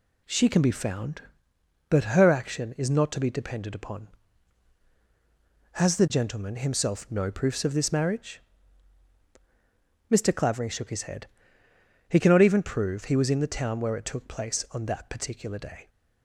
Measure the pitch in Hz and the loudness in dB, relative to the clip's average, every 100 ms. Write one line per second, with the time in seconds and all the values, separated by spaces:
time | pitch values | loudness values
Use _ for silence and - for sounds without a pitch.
0 | _ _ _ - 240 185 131 - 113 95 | _ _ _ 0 4 4 4 0 -6 -6
1 | 123 156 - _ _ _ _ _ _ 151 | -8 -10 -16 _ _ _ _ _ _ 0
2 | 110 147 185 139 - - 117 127 131 143 | 4 6 6 6 -4 -8 -8 -4 0 2
3 | 151 139 131 127 - 117 104 101 - 98 | 0 0 -2 -4 -8 -8 -8 -10 -10 -12
4 | 107 - _ _ _ _ _ _ _ _ | -12 -20 _ _ _ _ _ _ _ _
5 | _ _ _ _ _ _ _ - 180 170 | _ _ _ _ _ _ _ 0 0 2
6 | 185 139 117 110 98 120 135 127 117 101 | 2 2 -2 -4 -8 -4 -4 -2 -2 -4
7 | - 107 95 - 135 - 147 143 147 151 | -6 -4 -4 -2 -2 0 -2 0 0 0
8 | 165 220 - - _ _ _ _ _ _ | 0 -4 -10 -20 _ _ _ _ _ _
9 | _ _ _ _ _ _ _ _ _ _ | _ _ _ _ _ _ _ _ _ _
10 | _ 214 - - 131 117 117 - 120 110 | _ 2 4 2 0 0 -6 -6 -8 -8
11 | - 92 - _ _ _ _ _ _ _ | -8 -12 -14 _ _ _ _ _ _ _
12 | _ 170 175 180 202 202 - - 98 98 | _ 4 6 8 8 6 0 -4 -2 -4
13 | - 135 131 139 147 - 123 113 117 110 | 0 0 2 0 -2 -4 -4 -2 -2 -4
14 | 110 127 - - 113 - - 123 110 120 | -6 -10 -10 -10 -6 -6 -6 -8 -4 -6
15 | - - - 117 113 104 - - - _ | -6 -10 -10 -8 -8 -8 -10 -16 -20 _
16 | _ _ | _ _